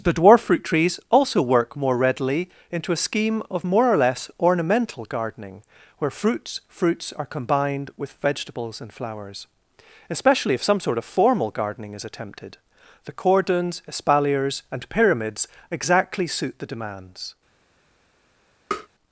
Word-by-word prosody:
The 170 - +3
dwarf 200 +8 +9
fruit 230 - +1
trees 170 +1 +1
also 260 - +5
work 120 -2 +2
more 135 -3 0
readily 130 +6 0 0.2
into 170 0 -4
a 170 - 0
scheme 220 +4 0
of 180 0 -4
more 230 +7 +4
or - - +4
less 125 0 +1
ornamental 175 - +1
gardening, 105 -3 -8 0.4
where 145 -2 -2
fruits 215 - -3
fruits 170 -3 -2
are 150 - -5
combined 140 0 -2
with 140 -1 -9
vegetables 120 -5 -4
and 105 -3 -15
flowers. 105 -4 -10 0.6
Especially 270 0 +3
if - - -3
some 205 -1 +3
sort 120 - -2
of 115 - -3
formal 215 - +2
gardening 105 0 -6
is 105 - -10
attempted, - - -13 0.5
the - - -13
cordons, 185 -2 +1
espaliers 140 -2 +1
and 125 -1 -8
pyramids 110 - +1 0.2
exactly 180 +3 +1
suit 145 -3 -4
the - - -8
demands. 95 -5 -11
145 Hz, 140 wpm, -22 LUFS, 120-185 Hz, 0.6 s, dwarf